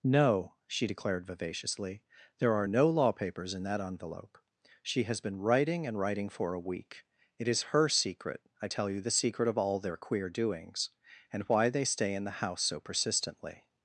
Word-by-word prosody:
"No," 135 -8 +5
she - - 0
declared 90 -3 -3
vivaciously, 95 +3 -5 0.3
"there 120 -3 +4
are 100 -1 +1
no 130 +10 +6
law 160 -3 +5
papers 90 -1 -5
in 95 -1 -7
that 100 +1 -2
envelope. 95 -3 -9 0.4
She 125 - 0
has 115 -2 -3
been 100 -3 -6
writing 145 - +3
and 110 - -4
writing 100 +1 -1
for 85 - -3
a 90 - -4
week. 90 0 -9 0.3
It 120 - -5
is 120 +3 +1
her 155 +1 +7
secret, 95 -9 +1 0.2
I - - -3
tell 100 -1 -2
you 100 +1 -3
the 110 - -4
secret 115 0 +3
of 115 - 0
all 100 0 +1
their 90 -4 -5
queer 95 -2 -3
doings, 100 -3 -2 0.4
and - - -4
why 110 +3 +5
they 140 +2 0
stay 110 -5 +1
in 100 +1 -4
the 100 - -7
house - - -2
so - - +2
persistently." - - -1
100 Hz, 190 wpm, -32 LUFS, 95-120 Hz, 0.4 s, her